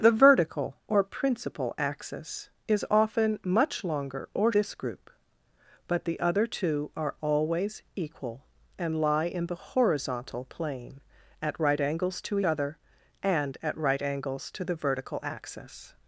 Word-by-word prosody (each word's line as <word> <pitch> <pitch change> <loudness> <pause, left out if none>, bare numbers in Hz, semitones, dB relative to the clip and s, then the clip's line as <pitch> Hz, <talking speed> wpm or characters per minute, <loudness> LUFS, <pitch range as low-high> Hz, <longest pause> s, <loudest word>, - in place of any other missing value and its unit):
The 225 - +10
vertical 220 - +7
or 205 -2 +5
principal 240 +4 -2
axis - - -4 0.2
is 210 -3 +3
often 215 0 +4
much 225 +9 +2
longer 140 -6 -3
or 225 +3 +3
this 205 -1 +2
group, - - -7 0.8
but 175 -1 0
the 165 -1 -2
other 200 +7 +2
two 150 -7 -1
are 155 -2 -2
always 160 +7 0
equal 140 - -6 0.3
and 160 -3 -1
lie 155 +1 +3
in 175 -1 -2
the 175 - -4
horizontal 130 - 0
plane, 135 -4 -7 0.4
at 155 +1 -3
right 145 -1 +3
angles 165 +6 0
to 200 -1 -1
other, 155 -2 0 0.5
and 150 -8 +1
at 155 - -1
right 140 -3 +1
angles 140 -1 -3
to 185 - -6
the 175 0 -1
vertical 135 -4 -2
axis. - - -9
160 Hz, 140 wpm, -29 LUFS, 145-200 Hz, 0.8 s, The